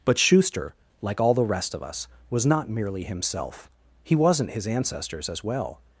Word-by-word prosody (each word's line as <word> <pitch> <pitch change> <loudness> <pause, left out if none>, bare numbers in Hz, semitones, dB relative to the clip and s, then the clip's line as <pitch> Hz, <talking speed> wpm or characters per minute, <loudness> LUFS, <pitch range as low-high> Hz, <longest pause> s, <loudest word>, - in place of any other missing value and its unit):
But 125 -1 +4
Schuster, 185 0 +5 0.3
like 100 +1 -5
all 115 +1 +6
the 125 0 +3
rest 110 -3 -2
of - - -8
us, 60 -1 -7 0.2
was 120 +1 0
not 155 -3 +3
merely 100 -4 -4
himself. 90 -2 -5 0.3
He 165 - +3
wasn't 155 -4 +3
his 110 -3 -6
ancestors 125 +4 -3
as - - -7
well. - - -5
120 Hz, 180 wpm, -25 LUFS, 105-150 Hz, 0.3 s, all